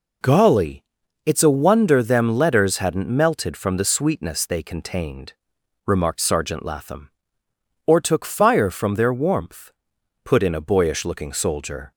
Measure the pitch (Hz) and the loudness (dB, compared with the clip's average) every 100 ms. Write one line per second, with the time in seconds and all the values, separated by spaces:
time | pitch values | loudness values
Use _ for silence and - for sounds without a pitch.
0 | _ _ - 156 220 113 80 69 _ _ | _ _ 2 6 6 4 0 -8 _ _
1 | _ _ - 151 160 139 160 226 208 135 | _ _ -2 4 4 4 4 4 4 2
2 | 113 123 117 113 165 113 98 - 92 87 | 4 2 2 0 2 2 2 0 -2 -2
3 | 95 127 160 156 87 73 98 92 98 - | -4 0 0 -2 -8 -6 -4 -2 -2 0
4 | 147 160 82 78 - 85 - 85 - 92 | -2 -4 -6 -6 -4 -6 -6 -10 -6 -6
5 | 78 67 65 _ _ _ _ _ - 95 | -6 -10 -16 _ _ _ _ _ -6 -2
6 | 85 - - 87 76 80 80 76 - 71 | -2 -2 -2 -2 -2 -8 -8 -12 -12 -16
7 | 73 _ _ _ _ _ _ _ - 165 | -16 _ _ _ _ _ _ _ 2 2
8 | - 156 - - 214 220 98 - 107 101 | 2 -2 -4 2 2 4 0 -2 -4 0
9 | 117 123 160 156 82 - - _ _ _ | -2 0 -2 -2 -6 -18 -20 _ _ _
10 | _ _ - 127 95 80 78 98 82 76 | _ _ 0 2 2 -2 0 2 2 -2
11 | 87 85 73 - 95 73 - 67 69 | -6 -8 -8 -4 -4 -4 -8 -12 -14